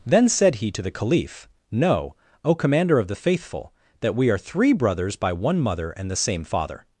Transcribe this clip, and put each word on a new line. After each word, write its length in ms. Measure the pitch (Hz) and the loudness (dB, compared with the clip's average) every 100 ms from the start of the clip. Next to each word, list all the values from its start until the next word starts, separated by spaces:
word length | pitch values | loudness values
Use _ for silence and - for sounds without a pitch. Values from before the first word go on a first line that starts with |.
Then 240 | - 190 247 | 4 4 4
said 260 | - 196 | 4 2
he 160 | 120 110 | 2 -6
to 100 | 104 | -4
the 100 | 92 | -8
Caliph, 560 | - 110 160 71 - - _ _ | -4 0 0 -2 -12 -20 _ _
"Know, 460 | 110 175 98 69 _ _ _ | -2 0 0 -2 _ _ _
O 120 | 147 | -2
Commander 420 | 165 147 147 175 139 | 0 2 2 2 2
of 100 | 95 | 0
the 80 | |
Faithful, 580 | 98 175 180 - 76 - _ _ _ | -4 -2 -2 -4 -12 -12 _ _ _
that 160 | 113 | -2
we 140 | 107 127 | 2 2
are 80 | 98 | 2
three 360 | - 170 269 | -2 0 2
brothers 420 | 226 113 90 92 | 4 0 0 -4
by 160 | - 95 | -2 -4
one 280 | 87 117 180 | -2 -2 0
mother 320 | 120 85 82 | -2 -2 -6
and 180 | 90 95 | -8 -8
the 60 | |
same 280 | 92 - 87 | -4 -4 -4
father. 420 | 78 92 76 69 _ _ | -4 -4 -4 -10 _ _